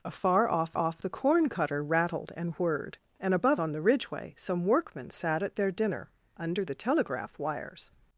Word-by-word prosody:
Afar 190 +4 +3
off 165 0 0
off 165 0 -1
the 190 - -4
corn 305 - +4
cutter 145 - -1
rattled 165 +2 0
and 170 0 -5
whirred, 165 -5 -1 0.2
and 190 0 +2
above 260 +11 +4
on 160 -2 -1
the 155 - -4
ridgeway 240 - +1
some 180 -1 -3
workmen 275 +11 +1
sat 160 0 -1
at 200 - -4
their 195 -2 +1
dinner 205 0 -2 0.3
under 170 +4 -2
the 160 -8 -4
telegraph 260 - -1
wires. - - -6
175 Hz, 175 wpm, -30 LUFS, 165-205 Hz, 0.3 s, corn